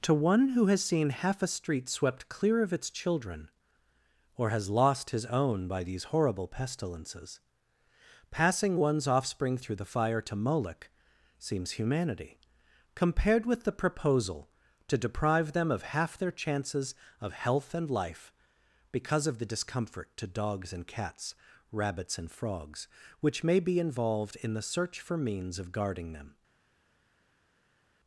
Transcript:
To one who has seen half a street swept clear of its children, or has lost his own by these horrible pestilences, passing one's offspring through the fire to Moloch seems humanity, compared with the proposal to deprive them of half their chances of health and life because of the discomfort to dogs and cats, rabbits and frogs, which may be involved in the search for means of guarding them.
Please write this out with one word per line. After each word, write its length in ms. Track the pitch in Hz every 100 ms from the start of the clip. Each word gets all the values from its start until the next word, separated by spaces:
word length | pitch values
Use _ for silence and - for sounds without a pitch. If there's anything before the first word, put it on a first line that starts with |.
To 120 | -
one 340 | 151 160 214 269
who 160 | 247
has 180 | 196 196
seen 280 | - 165 147
half 320 | 127 180 196
a 40 | 180
street 400 | - - 139 127
swept 400 | - 135 127 -
clear 360 | - 202 226
of 100 | 208
its 160 | 175 -
children, 600 | - 180 165 107 80 78 _ _ _ _ _ _ _ _
or 140 | - 113
has 180 | 110 98
lost 440 | 107 135 131 -
his 160 | 113 107
own 400 | 127 139 101 92
by 160 | 92
these 220 | 87 92
horrible 420 | - 160 147 95 90
pestilences, 920 | - 131 - 95 82 82 - - - _ _ _ _ _ _ - - _
passing 460 | - 170 185 202 170
one's 300 | 147 151 135
offspring 520 | 131 131 - 135 127
through 160 | -
the 100 | 101
fire 340 | 98 120 113 113
to 160 | -
Moloch 540 | 101 117 160 95 - - _ _ _ _ _
seems 340 | - 98 90
humanity, 680 | - 110 151 170 90 - _ _ _ _ _ _
compared 500 | - 175 - 202 226
with 180 | 226 233
the 80 | -
proposal 760 | - 180 - 151 131 92 78 - _ _ _ -
to 100 | 127
deprive 560 | 117 - 151 160 156
them 160 | 170 165
of 140 | 110
half 340 | - 151 165 -
their 140 | 185
chances 640 | - 165 143 131 143 131 - - _
of 140 | 104
health 420 | - 123 139 -
and 160 | 170 160
life 420 | 117 87 80 - _ _ _ _ _ _
because 360 | 123 - 151 151
of 100 | 113
the 80 |
discomfort 720 | 110 110 - 131 110 92 - -
to 80 |
dogs 480 | 98 98 104 98 95
and 140 | 90 87
cats, 480 | - 95 - - - - - _
rabbits 460 | 107 104 87 90 -
and 140 | 82
frogs, 560 | - 113 90 73 76 - - - -
which 240 | 151 -
may 160 | 165 185
be 180 | 175 175
involved 580 | 170 127 113 107 104 -
in 180 | 117
the 80 | 110
search 360 | - - 175 -
for 160 | -
means 440 | 170 127 98 92 90
of 120 | 90
guarding 400 | 101 101 87 85
them. 260 | 78 71 _ _ _ _ _ _ _ _ _ _ _ _ _ _ _ _ _